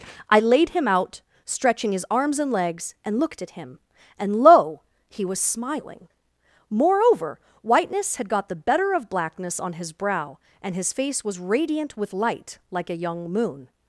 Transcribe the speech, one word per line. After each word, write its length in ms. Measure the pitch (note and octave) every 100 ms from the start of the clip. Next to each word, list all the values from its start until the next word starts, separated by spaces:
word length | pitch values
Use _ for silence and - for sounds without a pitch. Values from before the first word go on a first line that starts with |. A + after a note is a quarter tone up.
| - - -
I 100 | G#3+
laid 300 | A3+ B3+ E4+
him 180 | F4+ B3
out 340 | F#3 - - _ _
stretching 460 | - - B3 A3+ G#3+
his 140 | F#3 -
arms 300 | A#3 C#4+ C#4+
and 120 | C#4+
legs 440 | G#3+ F3 E3+ - _
and 180 | - G#3+
looked 220 | D#4 -
at 100 | F#3
him, 280 | - C3 - _ _ - _
and 240 | G3+ G#3+
lo! 400 | C#4+ E4+ D#3 D3+ _ _ _
he 180 | - F#3
was 140 | F#3+
smiling. 680 | - A3+ A#3+ D4 - - F3 _ _ _ _ _ _
Moreover, 720 | G#3+ D#4+ G4 A#4+ A#3+ D#3+ - _ _
whiteness 560 | G#3+ B3+ F4 - G4 -
had 120 | G3+
got 200 | G#3 -
the 60 | E3+
better 380 | F#3 D4+ G4
of 160 | F4+ A3
blackness 500 | F#3 D#3+ - F3+ -
on 140 | F3
his 180 | E3 E3+
brow, 460 | D#3+ G3+ F#3 D3 C3 _ _
and 140 | G3 F3+
his 180 | F3+
face 300 | - C4+ C4+
was 160 | G#3 F3+
radiant 580 | F3+ A#3+ D#4 D4+ D4+ -
with 160 | G3+
light 460 | F#3 A3+ E3+ - - _
like 200 | F3+ -
a 60 | E3+
young 360 | E3+ E3+ E3+
moon. 380 | F#3+ A3 C#3 C3 _